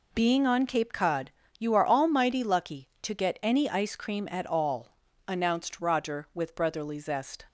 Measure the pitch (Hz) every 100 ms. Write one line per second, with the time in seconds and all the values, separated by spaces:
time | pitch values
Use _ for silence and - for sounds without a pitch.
0 | _ 226 226 269 269 247 262 - 233 -
1 | 180 143 139 _ _ _ 226 214 - 247
2 | 320 277 254 254 226 180 - 143 131 _
3 | - 202 185 - 214 262 277 185 208 -
4 | - 202 196 180 - 160 151 123 - _
5 | _ _ - 185 175 170 - - 170 160
6 | 147 143 147 175 165 - 165 156 147 147
7 | 147 139 135 - -